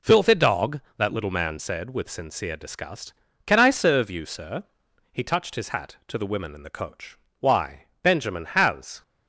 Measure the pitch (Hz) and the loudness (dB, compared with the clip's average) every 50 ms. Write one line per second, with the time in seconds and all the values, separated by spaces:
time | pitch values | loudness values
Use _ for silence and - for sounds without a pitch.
0 | _ - 220 220 190 - 226 170 151 120 101 90 98 131 147 143 _ _ _ - | _ 6 6 6 8 4 4 6 4 4 4 2 0 -2 -4 -10 _ _ _ -2
1 | 107 104 - 113 104 98 92 90 85 80 78 76 - - 92 82 92 123 127 117 | -2 -2 0 -2 -4 -2 -2 0 -2 -2 -4 -6 -6 -6 -6 -6 -6 -6 -6 -6
2 | 87 - - - 82 80 - - 104 87 78 78 - - - - 87 71 95 - | -6 -6 -8 -10 -10 -10 -10 -8 -8 -8 -8 -8 -10 -14 -12 -12 -12 -12 -12 -14
3 | - - _ _ _ _ _ _ _ - 202 220 247 262 262 - - 175 143 131 | -16 -18 _ _ _ _ _ _ _ 2 4 6 6 6 4 4 4 4 4 4
4 | 117 101 92 85 78 - - - 80 78 110 170 - _ _ _ _ _ _ _ | 2 0 -4 -8 -8 -8 -12 -12 -10 -8 -8 -10 -10 _ _ _ _ _ _ _
5 | _ _ _ - 127 - 165 180 - - - 123 104 - - 95 71 - - _ | _ _ _ -8 -4 -2 -2 -2 -4 -6 -10 -10 -8 -6 -6 -8 -8 -10 -20 _
6 | _ - - 113 104 98 104 101 90 76 71 73 71 73 - - - 76 - - | _ -10 -6 -6 -4 -2 -4 -4 -4 -8 -12 -14 -14 -16 -10 -10 -10 -10 -10 -18
7 | - - - _ _ _ _ _ - 135 123 95 78 69 71 - _ _ _ _ | -20 -20 -20 _ _ _ _ _ 2 4 4 4 2 -4 -10 -20 _ _ _ _
8 | - 175 185 151 - 107 92 85 85 - - 190 190 123 85 67 - - - - | 2 2 2 2 0 -4 -6 -6 -10 -2 2 2 2 2 2 -2 -12 -18 -18 -18
9 | _ _ _ _ _ | _ _ _ _ _